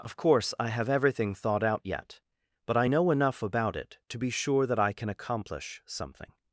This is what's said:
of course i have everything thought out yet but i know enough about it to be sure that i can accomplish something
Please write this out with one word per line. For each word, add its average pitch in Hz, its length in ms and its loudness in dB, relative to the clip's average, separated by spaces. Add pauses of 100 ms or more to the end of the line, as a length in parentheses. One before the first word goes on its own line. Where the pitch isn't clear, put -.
of 117 140 -12
course 143 440 4
i 117 100 -2
have 113 200 -2
everything 127 460 2
thought 104 280 0
out 110 200 0
yet - 380 -8 (440)
but 113 100 -2
i 120 120 4
know 160 260 4
enough 139 320 2
about 110 320 -2
it - 240 -10 (100)
to 117 100 -10
be 123 120 -2
sure 135 340 2
that 120 140 0
i 101 140 4
can 110 160 -6
accomplish 98 760 -8
something - 480 -12 (200)